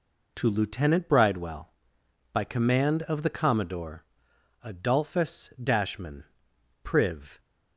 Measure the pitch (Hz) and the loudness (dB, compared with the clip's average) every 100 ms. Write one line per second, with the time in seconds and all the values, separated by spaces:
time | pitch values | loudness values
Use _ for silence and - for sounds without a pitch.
0 | _ _ _ - 120 104 107 - 147 170 | _ _ _ -2 0 0 -2 0 2 2
1 | 170 135 107 92 85 76 - _ _ _ | 4 6 6 2 -8 -10 -14 _ _ _
2 | _ _ _ 110 104 123 117 127 143 160 | _ _ _ -4 -2 0 2 2 2 0
3 | 160 151 151 - 151 113 87 90 82 80 | -2 -4 -4 0 0 0 -2 -6 -8 -12
4 | _ _ _ _ _ _ 113 90 120 135 | _ _ _ _ _ _ -14 -6 0 0
5 | 147 180 160 - - - 123 113 95 - | 0 -2 -2 -4 -10 -6 0 2 0 -6
6 | 85 71 - _ _ _ _ _ - 156 | -10 -12 -16 _ _ _ _ _ 0 2
7 | 101 78 - - _ _ _ | 2 -2 -14 -20 _ _ _